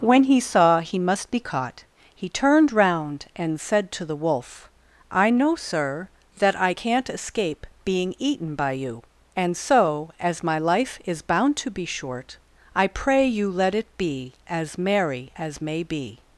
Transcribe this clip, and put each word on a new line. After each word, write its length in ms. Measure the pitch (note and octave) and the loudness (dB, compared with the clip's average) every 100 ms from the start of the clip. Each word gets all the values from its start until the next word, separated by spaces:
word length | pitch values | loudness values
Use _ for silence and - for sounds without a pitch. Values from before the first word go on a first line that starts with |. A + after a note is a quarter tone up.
When 220 | A3+ C4 | 6 6
he 160 | C4+ C4 | 6 4
saw 400 | - G3+ E3+ E3 | 4 6 6 6
he 180 | E3 F#3+ | 2 -2
must 320 | F3+ F#3+ - | 0 0 -2
be 100 | B3 | -6
caught 440 | - C#3+ B2+ - _ _ _ | -4 -6 -6 -10 _ _ _
he 120 | - F#3 | -12 -8
turned 460 | - C#4 D4+ D4+ | 0 4 6 4
round 540 | A3 G3 E3+ D3+ C#3+ - | 4 4 2 -4 -10 -12
and 260 | - E3 D#3 | -6 -4 -4
said 300 | - G#3 F#3+ | 0 -2 -2
to 140 | - | -10
the 100 | D#3+ | -8
Wolf, 520 | D3 E3 C#3 - - - _ _ _ _ | -4 0 -2 -4 -20 -20 _ _ _ _
"I 180 | F#3 G#3 | 2 2
know, 260 | A#3+ D4 | 4 2
sir, 540 | E4 - D#3+ C#3+ C#3+ F#3+ _ _ - | 0 -4 -4 -2 -6 -12 _ _ 0
that 220 | G3 F3+ | 0 2
I 140 | F#3 | -2
can't 380 | F3+ A#3 A#3+ B3+ | -2 0 -2 -2
escape 580 | - - - F3+ D3 - _ | -10 -8 -4 -4 -4 -12 _
being 320 | - F#3 F3+ - | -2 -2 -2 -2
eaten 380 | C4+ D4 E3 | -4 -2 -6
by 160 | D3 C#3 | -4 -4
you: 320 | C3+ C3 A#2 _ _ _ | -4 -8 -10 _ _ _
and 220 | - F3+ E3+ | -4 -2 -4
so, 540 | - C4 F3 D3 D#3+ - | 2 4 4 0 -8 -4
as 240 | F3 E3 | -4 -2
my 160 | E3+ D#3 | -2 0
life 440 | E3 F#3 B3+ - | 2 0 0 -6
is 180 | - D#3+ | -8 -8
bound 360 | - F3 C4+ D4 | -2 2 2 0
to 120 | B3+ | -6
be 160 | F#3+ | -8
short, 520 | E3+ - C3+ B2 - - _ _ - | -8 -8 -8 -10 -12 -20 _ _ -8
I 140 | - G3 | -2 -2
pray 400 | - - C4+ C4 | 0 0 2 2
you 240 | G#3+ G3+ | 0 -2
let 240 | F3+ F#3+ | 0 0
it 220 | G#3 A3 - | 0 -6 -4
be 380 | F3 C3+ B2+ _ - | -4 -4 -8 _ -8
as 300 | E3+ D#3 - | -6 -6 -4
merry 560 | F#3 G3+ E3+ B2+ C3 | 0 0 0 -4 -10
as 260 | - D#3+ C#3+ | -8 -8 -6
may 220 | D3 D#3+ | -6 -6
be. 380 | E3+ D#3+ A#2+ A2+ _ | -4 -6 -8 -12 _